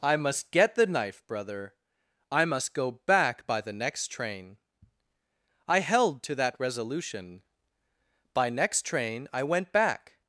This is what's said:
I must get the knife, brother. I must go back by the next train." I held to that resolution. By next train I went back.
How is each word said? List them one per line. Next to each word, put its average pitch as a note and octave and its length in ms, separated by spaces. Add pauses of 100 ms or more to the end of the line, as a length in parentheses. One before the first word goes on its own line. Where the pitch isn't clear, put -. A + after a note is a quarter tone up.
I D3 140
must C#3+ 340
get G#3 240
the A3+ 120
knife, A#2+ 400
brother. G2+ 480 (560)
I D#3 140
must C#3 280
go B2+ 180
back D3 540
by A2+ 160
the G#2+ 120
next A#2 340
train." G2+ 500 (1080)
I F#3 140
held F3+ 420
to D3 120
that B2+ 240
resolution. A#2 840 (920)
By B2 160
next C#3 340
train B2 480
I C3 120
went F3 280
back. G#3 440 (120)